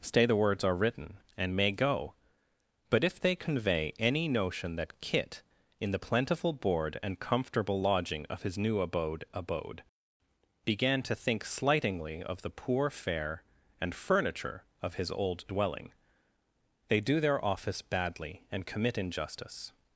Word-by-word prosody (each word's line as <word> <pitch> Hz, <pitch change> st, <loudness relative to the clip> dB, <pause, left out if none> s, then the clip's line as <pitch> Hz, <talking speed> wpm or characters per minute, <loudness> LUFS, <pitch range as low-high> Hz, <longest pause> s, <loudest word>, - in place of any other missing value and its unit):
Stay 115 Hz, +7 st, +6 dB
the 120 Hz, -2 st, +5 dB
words 105 Hz, -2 st, +3 dB
are 95 Hz, -2 st, +4 dB
written, 105 Hz, 0 st, -1 dB, 0.2 s
and 90 Hz, 0 st, -1 dB
may 100 Hz, +1 st, +5 dB
go, 135 Hz, +8 st, 0 dB, 0.7 s
but -, -, +5 dB
if 175 Hz, +1 st, +2 dB
they 185 Hz, 0 st, +4 dB
convey 100 Hz, -, 0 dB
any 140 Hz, +9 st, +3 dB
notion 95 Hz, -, -1 dB
that 80 Hz, -1 st, -6 dB
Kit, -, -, -1 dB, 0.4 s
in 105 Hz, -, -2 dB
the 95 Hz, -, 0 dB
plentiful 135 Hz, -, +1 dB
board 85 Hz, -, 0 dB
and 95 Hz, -3 st, -4 dB
comfortable 115 Hz, -6 st, 0 dB
lodging 90 Hz, -6 st, +1 dB
of -, -, -8 dB
his 95 Hz, -4 st, -3 dB
new 105 Hz, 0 st, +1 dB
abode 80 Hz, -3 st, -2 dB
abode, -, -, -6 dB, 0.8 s
began 130 Hz, +5 st, +3 dB
to 125 Hz, -3 st, -2 dB
think 110 Hz, -1 st, -1 dB
slightingly 95 Hz, -, +1 dB
of 95 Hz, 0 st, -7 dB
the -, -, -5 dB
poor 135 Hz, +3 st, 0 dB
fare 80 Hz, -, -3 dB, 0.4 s
and -, -, -2 dB
furniture -, -, 0 dB, 0.2 s
of -, -, -4 dB
his -, -, -2 dB
old 90 Hz, -3 st, -2 dB
dwelling, 100 Hz, -1 st, -2 dB, 0.9 s
they 105 Hz, -, +5 dB
do 140 Hz, +9 st, +3 dB
their 145 Hz, -3 st, +3 dB
office 100 Hz, -3 st, -1 dB
badly 90 Hz, -2 st, -4 dB
and 95 Hz, -4 st, -5 dB
commit 115 Hz, +2 st, 0 dB
injustice. 90 Hz, -4 st, -6 dB
100 Hz, 150 wpm, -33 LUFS, 90-125 Hz, 0.9 s, Stay